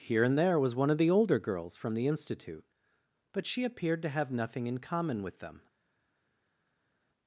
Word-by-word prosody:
Here 115 -3 +3
and 130 +3 +4
there 170 +3 +4
was 130 -4 +2
one 135 +3 +2
of 150 - +4
the 165 +1 +5
older 215 +4 +5
girls 85 -1 -5
from 115 - -5
the 115 +4 0
Institute, 145 - -5 0.7
but 195 - -4
she 250 - -1
appeared 170 -9 -2
to 165 - -3
have 150 -2 -2
nothing 120 +1 -4
in 125 +1 -4
common 160 - -3
with 90 -3 -9
them. - - -15
140 Hz, 180 wpm, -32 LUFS, 120-165 Hz, 0.7 s, the